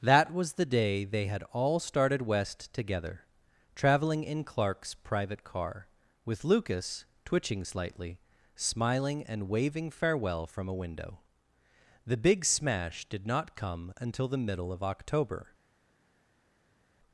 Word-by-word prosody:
That 145 +6 +9
was 180 -4 0
the 180 - +2
day 105 -7 +2
they 100 0 -1
had 100 0 -4
all 140 +7 +3
started 140 -4 +3
West 105 -4 -1
together, - - -4 0.5
traveling 155 +3 +4
in 155 +1 -3
Clark's 105 -8 -2
private 100 -1 -3
car, - - -6 0.4
with 115 -2 -4
Lucas, 95 - +2 0.2
twitching 120 - 0
slightly, 90 -1 -7 0.4
smiling 130 +6 +1
and 105 -3 -6
waving 145 +9 0
farewell 110 - 0
from 95 +1 -7
a - - -3
window. 85 -4 -8 0.9
The 125 +2 +1
big 175 - +5
smash 100 - +3
did 105 -1 -7
not 140 +8 -1
come 90 -2 -7
until 120 +2 -2
the 135 +1 -2
middle 95 -7 -3
of 90 - -9
October. 140 +10 -2
115 Hz, 130 wpm, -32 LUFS, 95-145 Hz, 0.9 s, That